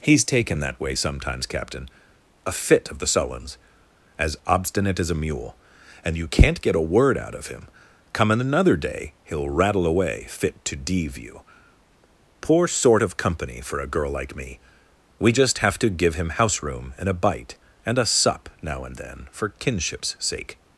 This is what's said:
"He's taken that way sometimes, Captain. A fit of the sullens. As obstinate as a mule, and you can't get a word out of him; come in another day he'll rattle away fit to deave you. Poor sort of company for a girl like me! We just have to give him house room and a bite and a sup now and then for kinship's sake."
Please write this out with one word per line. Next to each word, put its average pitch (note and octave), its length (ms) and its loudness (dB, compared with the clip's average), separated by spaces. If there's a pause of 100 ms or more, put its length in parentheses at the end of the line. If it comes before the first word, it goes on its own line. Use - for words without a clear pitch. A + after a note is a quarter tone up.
"He's D3 240 6
taken A#2 340 0
that C#2 200 -6
way C2+ 160 -4
sometimes, C2+ 520 -4
Captain. - 440 -8 (580)
A F#2+ 60 -4
fit - 360 2
of D2 100 -12
the D2 80 -4
sullens. B1 520 -2 (580)
As - 200 -2 (100)
obstinate F#2+ 520 0
as E2+ 120 -2
a E2+ 40 0
mule, D2+ 440 -6 (460)
and E2 120 -2
you E2 120 -6
can't D#3+ 320 6
get G2 160 2
a E2 40 2
word G#2 360 4
out - 180 -8
of - 120 -12
him; B1 200 -14 (460)
come A2+ 180 2
in A#2+ 80 4
another C#3 380 4
day - 360 -6 (120)
he'll C#2+ 240 -4
rattle F2+ 360 2
away D#2+ 440 0
fit - 360 -4
to - 120 -6
deave D2 420 -2
you. A#1 240 -18 (1000)
Poor E3 280 4
sort A2 340 6
of F#2 140 -2
company C#2 420 -4
for C#2+ 220 -8
a C2+ 80 -8
girl C#2+ 220 -2
like C2+ 260 -6
me! C2 240 -14 (580)
We A2+ 140 4
just B2+ 260 4
have G2+ 200 2
to A#2 100 2
give E2+ 260 2
him E2 140 -4
house A2 340 0
room C2 340 -10
and F#2 120 -2
a F#2+ 40 0
bite F2 440 -4 (280)
and B2 140 0
a A#2 60 0
sup - 440 0 (140)
now C2+ 220 -6
and B1+ 100 -12
then - 380 -14
for G#2+ 160 -6
kinship's - 680 -4
sake." - 420 -8 (180)